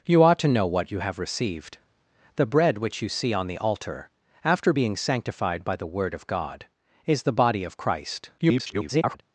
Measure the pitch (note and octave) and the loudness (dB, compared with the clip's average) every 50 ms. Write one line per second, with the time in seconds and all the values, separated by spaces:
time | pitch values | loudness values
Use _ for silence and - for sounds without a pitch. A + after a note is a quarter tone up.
0 | _ - E3+ E3 D#3+ E3 E3+ - - D3 B2+ A2+ G2 F2 E2+ F2+ F2 - G#2 F#2+ | _ 4 6 8 8 8 6 4 4 2 4 4 2 2 0 0 -2 -2 -6 -4
1 | F2+ G2 F2 F#2 F2+ - - - B2+ G#2 E2+ D#2 - - - _ _ _ _ _ | -4 -4 -4 -6 -8 -8 -4 -4 -4 -4 -4 -8 -12 -16 -20 _ _ _ _ _
2 | _ _ _ _ _ _ _ - D3 A2+ A2 D3+ E3+ E3 A2+ G#2 A2 G#2+ - - | _ _ _ _ _ _ _ -2 -2 2 4 4 4 4 2 0 -4 -4 -4 -6
3 | A2+ G2+ - - - B2 G#2+ F#2+ F#2 F2+ F2+ - - A2 G#2 - - - C#2+ C2 | -6 -6 -4 -4 -2 0 0 0 -2 -4 -4 -2 -2 -2 -2 -2 -6 -10 -10 -10
4 | - _ _ _ _ _ _ _ - D3+ F3 F3+ - F3+ D#3 C#3 B2+ A2 G2+ - | -12 _ _ _ _ _ _ _ 0 0 0 2 2 2 2 4 2 0 0 -2
5 | - - C3+ A#2+ - - - - G#2+ F#2 E2+ F2 F2+ - F#2+ E2+ - E2 F2 G2 | -2 -2 -2 -2 -2 -6 -6 -2 -2 -2 -2 -2 -4 -4 -4 -4 -6 -8 -4 -4
6 | F#2+ F2+ F2 D#2+ - - G2+ F2+ D#2+ C#2 B1+ - - _ _ _ _ _ _ _ | -4 -4 -4 -8 -8 -6 -4 -4 -4 -6 -10 -14 -20 _ _ _ _ _ _ _
7 | _ - D#3 B2+ - C#3+ A#2 A#2+ B2 A#2 A2 G2+ F2+ E2+ - - - B2 F2+ D2+ | _ 0 0 0 0 0 2 4 4 4 2 0 -4 -6 -10 -6 -4 -2 -2 -2
8 | C#2+ - - - - - _ _ - E3 - C3 - - - G#2 D#2 D2+ A#2+ D#3 | -6 -10 -12 -12 -14 -18 _ _ 2 2 2 2 -2 -4 -6 -6 -6 -2 -2 0
9 | - - - - _ _ | 0 0 -4 -6 _ _